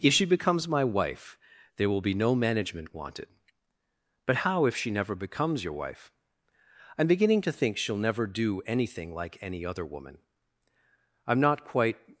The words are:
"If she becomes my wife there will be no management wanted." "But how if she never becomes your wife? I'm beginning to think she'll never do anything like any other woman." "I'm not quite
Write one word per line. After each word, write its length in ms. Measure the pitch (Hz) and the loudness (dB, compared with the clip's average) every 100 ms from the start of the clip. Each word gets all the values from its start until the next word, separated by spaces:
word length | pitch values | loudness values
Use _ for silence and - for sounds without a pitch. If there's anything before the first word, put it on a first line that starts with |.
"If 120 | 143 | 6
she 120 | - | 4
becomes 420 | 180 180 - 170 165 | 2 2 2 0 0
my 160 | 147 | 0
wife 540 | 131 98 78 - - - _ - - - | 2 2 0 -4 -16 -20 _ -20 -20 -2
there 120 | 101 | 0
will 120 | 98 | 2
be 220 | 98 98 | 0 2
no 100 | 113 | 2
management 580 | 127 117 110 92 85 80 | 2 2 0 -4 -8 -12
wanted." 380 | 82 73 - - _ _ _ _ _ _ _ _ _ | -10 -10 -12 -16 _ _ _ _ _ _ _ _ _
"But 120 | - 123 | -2 0
how 280 | 185 185 | 0 2
if 100 | 135 | 2
she 140 | - 117 | 2 -4
never 240 | 104 98 | -2 -2
becomes 500 | 92 95 - 156 147 | -6 -8 -2 -2 -2
your 100 | 85 | -4
wife? 380 | 76 71 - - _ _ _ _ _ _ - - - | -6 -8 -10 -20 _ _ _ _ _ _ -20 -12 -2
I'm 80 | |
beginning 360 | 160 180 214 214 | 2 4 6 4
to 100 | 180 | 2
think 260 | - 120 101 | 0 -2 0
she'll 300 | - 104 110 | -4 0 0
never 180 | 110 | 0
do 360 | 110 98 113 95 | -2 0 0 0
anything 520 | - 120 117 - 85 | -2 -2 -2 -4 -10
like 240 | 85 85 - | -8 -10 -10
any 200 | 98 90 | -10 -6
other 220 | 87 92 | -6 -6
woman." 320 | 80 73 67 - _ _ _ _ _ _ _ _ _ _ - | -8 -10 -14 -20 _ _ _ _ _ _ _ _ _ _ 0
"I'm 120 | 123 | 2
not 260 | 147 147 | 4 2
quite 340 | - 135 113 107 - - | -2 0 2 0 -14 -20